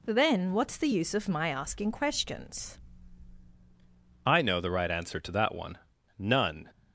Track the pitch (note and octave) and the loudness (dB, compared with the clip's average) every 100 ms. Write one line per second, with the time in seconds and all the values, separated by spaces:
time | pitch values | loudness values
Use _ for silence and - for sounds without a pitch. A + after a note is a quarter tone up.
0 | - A3 D#4 A3 F#3 G3 C4 - D#4 G3+ | 2 4 4 4 2 2 0 0 0 2
1 | E3 G#3 G3+ D#3+ D#3+ C3+ C#3+ - G#3 - | 2 -2 0 0 0 -2 -4 -2 -4 0
2 | D4 D4 - C#3+ - - - - - - | -2 0 -4 -6 -8 -10 -10 -14 -20 -20
3 | - - - - - - - - - - | -20 -18 -18 -18 -20 -20 -20 -20 -20 -20
4 | - - B2+ E3+ B2 F2+ F2 F2+ F2 E2+ | -20 -2 4 4 4 2 2 0 0 -2
5 | E2+ F#2 - F#2+ A2 F2 E2+ - _ _ | -4 -8 -2 0 0 0 -10 -14 _ _
6 | _ - G2 C3 F#2+ D#2 - _ _ | _ -8 2 2 2 -4 -16 _ _